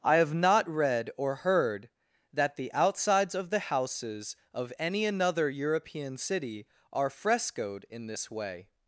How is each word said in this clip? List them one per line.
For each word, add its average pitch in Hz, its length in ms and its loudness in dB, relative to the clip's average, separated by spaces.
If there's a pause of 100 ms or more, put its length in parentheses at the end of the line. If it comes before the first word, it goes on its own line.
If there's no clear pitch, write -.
I 151 120 6
have 160 180 4
not 180 340 4
read 135 500 0
or 135 200 -2
heard 123 520 2 (440)
that 143 220 0
the 131 180 -6
outsides 196 640 2
of 180 140 -4
the 202 100 0
houses 123 760 -4 (180)
of 123 260 -4
any 190 260 -2
another 180 440 2
European 143 680 -4
city 127 500 -6 (260)
are 135 160 2
frescoed 117 800 -2
in 117 180 -10
this 107 220 -8
way. 98 400 -6 (180)